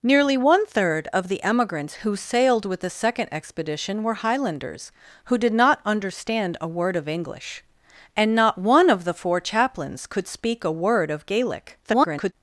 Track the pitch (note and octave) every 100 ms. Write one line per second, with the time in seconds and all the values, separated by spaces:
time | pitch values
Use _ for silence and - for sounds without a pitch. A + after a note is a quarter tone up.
0 | A#3 C#4+ C#4+ C4+ C4+ F#4 G#4+ A3+ F3+ D#3
1 | D3+ F#3 F3+ G3 G3 A#3+ A3 D#3+ D3 -
2 | G#3+ G3+ - A#3+ C4 A#3 G3+ F#3 F#3 -
3 | A3 - G#3+ D#3 - - D#3 D3+ - G3+
4 | A3 G#3+ A3 C4 B3+ D3+ - - - _
5 | - - - B3 A#3 A3 B3+ D4 G#3 G#3+
6 | F#3+ - - A3+ F#3+ E3 E3 E3+ F3+ F3
7 | D3 E3 E3 - - - _ _ _ -
8 | - - G#3+ A3+ A3 - G3 C#4+ F4+ G3+
9 | F3 E3 F3 F3 - G#3+ C4 - C#3 B2+
10 | - G3+ F3+ - A#3 A#3 E3+ D#3+ F#3 A#3
11 | D#3 D3+ - G#3 B3 - - - - G3
12 | - D3 F#3+ _